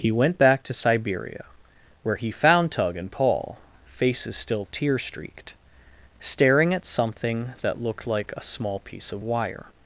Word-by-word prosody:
He 110 - +2
went 130 +11 +2
back 135 0 +6
to 130 - -7
Siberia, 115 -6 -1 0.6
where 110 -1 -1
he 115 -1 -5
found 165 +6 +5
Tug 85 0 -2
and 95 +3 -9
Paul, - - -1 0.3
faces 125 0 0
still 105 -4 -2
tear 145 -3 0
streaked, 125 - -8 0.7
staring 145 +6 +5
at 185 0 -3
something 115 0 -1
that - - -3
looked 115 +1 -6
like 105 -2 -3
a - - -9
small 100 -4 0
piece - - -6
of 100 - -9
wire. 115 -3 -4
115 Hz, 160 wpm, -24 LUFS, 110-135 Hz, 0.7 s, back